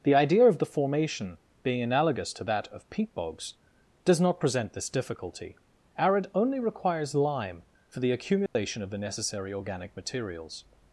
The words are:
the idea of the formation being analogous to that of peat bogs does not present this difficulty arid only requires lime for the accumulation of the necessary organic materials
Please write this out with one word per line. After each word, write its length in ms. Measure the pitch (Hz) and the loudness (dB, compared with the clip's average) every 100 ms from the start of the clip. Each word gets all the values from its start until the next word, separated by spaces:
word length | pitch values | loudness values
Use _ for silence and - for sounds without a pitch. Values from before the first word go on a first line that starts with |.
the 120 | 143 | 6
idea 300 | 139 147 196 | 6 6 8
of 120 | 247 156 | 6 6
the 80 | |
formation 720 | 151 - 139 147 156 - 95 85 _ _ | 0 0 0 0 -2 -4 -8 -10 _ _
being 180 | 127 123 | -2 0
analogous 520 | 120 131 160 110 - | 2 4 2 0 -4
to 100 | - | -6
that 220 | 104 104 - | -2 -2 -4
of 200 | - _ | -16 _
peat 240 | - 220 | -4 -4
bogs 420 | - 85 - - - _ _ _ _ | -4 -6 -8 -14 -16 _ _ _ _
does 160 | - 170 | 2 4
not 200 | 180 175 | 4 4
present 340 | 143 120 104 | 0 0 -4
this 160 | - - | -8 -4
difficulty 680 | - - 117 90 - 85 - _ _ _ - | -4 -4 -8 -8 -10 -14 -16 _ _ _ 0
arid 320 | 175 196 190 | 2 2 0
only 260 | 185 247 269 | 0 0 0
requires 540 | 226 - 185 165 147 | -4 -2 -2 -2 -2
lime 500 | 147 147 139 98 87 - _ _ | 0 0 0 -6 -8 -18 _ _
for 100 | - | -2
the 120 | 127 | 0
accumulation 720 | 123 - 196 196 113 101 117 | 0 0 0 2 -2 -2 -6
of 100 | 98 | -6
the 60 | 101 | -6
necessary 560 | 101 104 104 104 98 | -6 -6 -6 -6 -6
organic 440 | 98 95 92 90 - | -6 -6 -8 -10 -12
materials 680 | - 131 107 82 80 - - _ _ | -8 -6 -6 -8 -12 -16 -18 _ _